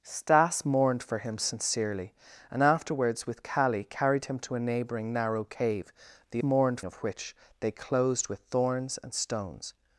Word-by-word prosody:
Stas 160 +2 +4
mourned 135 -3 +3
for 110 - -4
him 110 0 -7
sincerely, 105 -3 -1 0.4
and 135 +4 +1
afterwards 145 -6 +3
with 120 0 -7
Kali 125 -8 +1
carried 135 +4 +1
him 135 -1 -5
to 125 - -6
a - - -2
neighboring 120 -1 -3
narrow 110 -2 0
cave, 105 -2 -3 0.4
the 120 - -2
mourned 135 -3 +3
of 90 - -9
which - - -6 0.3
they 110 - 0
closed 130 +2 +1
with 100 0 -7
thorns 130 +1 0
and 130 - -11
stones. 105 -7 -4
120 Hz, 155 wpm, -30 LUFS, 110-135 Hz, 0.4 s, Stas